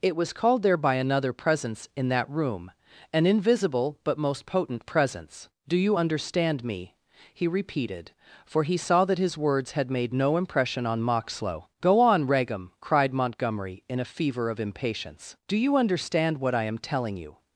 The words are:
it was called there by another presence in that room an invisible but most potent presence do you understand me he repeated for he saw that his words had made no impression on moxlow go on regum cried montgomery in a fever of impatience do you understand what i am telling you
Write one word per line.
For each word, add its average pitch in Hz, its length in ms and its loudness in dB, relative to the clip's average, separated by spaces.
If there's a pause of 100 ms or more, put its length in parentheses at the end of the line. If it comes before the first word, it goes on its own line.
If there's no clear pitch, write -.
it 185 140 0
was 165 180 -2
called 233 300 2
there 190 140 4
by 143 180 2
another 131 360 0
presence 135 640 -2
in 131 140 -2
that 123 180 0
room 120 440 -4 (420)
an 160 140 4
invisible 180 760 2
but 143 140 0
most 143 300 -2
potent 160 400 -2
presence 123 600 -2 (200)
do 165 100 2
you 202 180 4
understand 160 720 0
me 92 320 -6 (380)
he 175 140 -2
repeated 131 640 -4 (340)
for 156 180 0
he 170 140 0
saw 175 260 2
that 185 140 2
his 180 180 -2
words 143 360 0
had 135 180 -2
made 123 240 -2
no 139 240 2
impression 131 480 -2
on 113 160 0
moxlow 113 680 -4 (140)
go 190 180 4
on 202 280 4
regum 120 520 -2
cried 139 320 2
montgomery 110 760 -4
in 127 100 -4
a 123 140 -6
fever 123 380 -2
of 107 80 -6
impatience 104 760 -6 (120)
do 202 100 0
you 277 200 2
understand 170 600 0
what 131 160 0
i 113 120 0
am 110 120 -4
telling 117 400 -4
you 76 200 -12 (180)